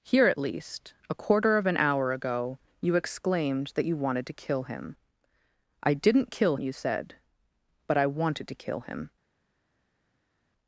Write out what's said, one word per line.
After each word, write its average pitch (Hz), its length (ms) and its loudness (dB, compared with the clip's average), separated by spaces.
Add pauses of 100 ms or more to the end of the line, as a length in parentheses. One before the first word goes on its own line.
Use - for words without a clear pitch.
Here 254 240 6
at - 100 2
least, - 560 -6 (160)
a - 60 -4
quarter 214 420 2
of 202 80 0
an 180 120 2
hour 139 340 2
ago, 127 460 -4 (240)
you 175 140 0
exclaimed 151 800 -2
that - 100 0
you 165 100 -2
wanted 131 320 -2
to 156 60 -12
kill 135 300 -4
him: 127 340 -10 (880)
'I 147 120 4
didn't 220 360 4
kill,' 170 300 2
you 135 120 -4
said, - 420 -6 (720)
'but 147 100 2
I 143 100 4
wanted 151 420 -2
to 135 60 -10
kill - 260 -6
him. - 300 -10 (1600)